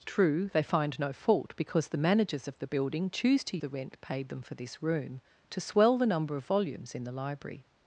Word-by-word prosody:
True, 185 0 +2
they 155 -3 +3
find 150 -2 0
no 140 -1 -2
fault 220 +9 +2
because 160 -1 -1
the 165 - -4
managers 165 - +2
of 140 - -9
the - - -6
building 150 +6 -1
choose 260 +8 +3
to 185 - -4
the 145 -2 -5
rent 135 -1 -9
paid 135 0 -6
them 130 - -9
for - - -12
this 125 +4 -11
room 155 -5 -2 0.3
to 185 - -5
swell 215 +8 +6
the 250 -1 +3
number 155 -7 0
of 135 - -8
volumes 195 -9 -1
in - - -6
the 120 - -8
library. 135 0 -8
155 Hz, 220 wpm, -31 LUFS, 135-185 Hz, 0.3 s, swell